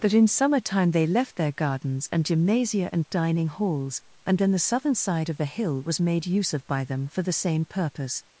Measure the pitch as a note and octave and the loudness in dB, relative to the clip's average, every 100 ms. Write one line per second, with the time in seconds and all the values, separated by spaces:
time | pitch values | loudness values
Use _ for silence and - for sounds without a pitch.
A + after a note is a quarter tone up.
0 | G#3 A3 A3 - C#4 C#4+ - G3 F3+ E3 | 4 6 6 4 2 2 0 2 2 4
1 | D#3+ G3+ C4 - D3+ - D3+ C3+ C3+ C3+ | 2 2 0 -2 -2 0 -2 -2 -4 -4
2 | - E3 D#3 D#3+ F3 A#3 B3 G#3 F3 F3 | -2 -2 2 2 4 2 0 -2 0 -2
3 | D#3 F3+ E3 E3 E3 D3+ G3+ D3 C3+ - | -2 0 0 0 -2 -2 -2 -2 -4 -8
4 | - - - F#3+ G3 F#3+ - B3 D4+ B3 | -14 -10 -2 2 2 2 0 -2 0 -2
5 | - E3 D#3+ D3+ C#3+ - G3 C3+ D3+ E3 | -2 -2 -2 -4 -4 -2 -2 -2 -4 -2
6 | F3 E3+ F3 G3 F#3+ D3 - C#3 C3 C3 | 0 0 0 -2 -2 -4 -4 -4 -2 -4
7 | C#3 - F3+ E3+ F3 D#3+ D#3+ G3 D#3 - | -4 -4 -4 -2 0 -2 -2 -2 -4 -4
8 | C3 - _ _ | -8 -8 _ _